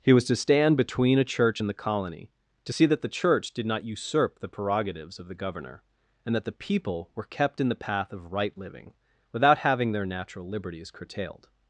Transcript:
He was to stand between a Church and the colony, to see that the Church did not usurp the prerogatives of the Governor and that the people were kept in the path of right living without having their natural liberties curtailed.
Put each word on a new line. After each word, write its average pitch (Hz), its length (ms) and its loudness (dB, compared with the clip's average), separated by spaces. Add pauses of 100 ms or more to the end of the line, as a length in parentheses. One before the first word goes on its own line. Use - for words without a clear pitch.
He 131 120 8
was 123 120 8
to 123 100 2
stand 147 420 4
between 127 420 2
a 135 40 2
Church 117 380 0
and 107 80 -2
the 101 60 -4
colony, 98 560 -6 (360)
to - 80 -8
see 160 140 6
that 147 160 2
the 131 60 -6
Church 151 440 0
did 113 140 -4
not 110 180 -2
usurp 113 560 -2
the 98 80 -8
prerogatives 98 720 -4
of 87 100 -16
the 95 60 -12
Governor 82 480 -8 (440)
and 117 80 0
that 113 100 0
the 110 80 -6
people 92 640 -4
were - 100 -8
kept - 360 -2
in 135 80 2
the 117 80 0
path 101 360 -4
of 87 200 -12
right 101 260 -2
living - 340 -14 (400)
without 139 280 6
having 123 320 2
their 101 140 0
natural 92 420 -8
liberties 90 420 -8
curtailed. - 580 -10 (220)